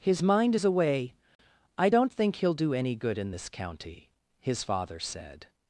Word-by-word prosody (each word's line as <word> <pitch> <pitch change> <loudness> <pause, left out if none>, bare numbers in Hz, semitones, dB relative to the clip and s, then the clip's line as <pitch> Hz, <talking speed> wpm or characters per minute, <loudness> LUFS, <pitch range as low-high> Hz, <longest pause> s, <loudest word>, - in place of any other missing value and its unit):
"His 185 -3 +1
mind 215 +5 +5
is 215 -2 +1
away. 145 - +2 0.6
I 190 +3 +5
don't 240 +4 +5
think 215 -5 0
he'll 180 -2 +1
do 155 -1 -1
any 130 -1 -1
good 110 -1 -3
in 100 -1 -5
this 90 -1 -9
county," 85 -2 -12 0.3
his 125 -3 -2
father 90 -3 -4
said. - - -9
145 Hz, 180 wpm, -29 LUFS, -, 0.6 s, mind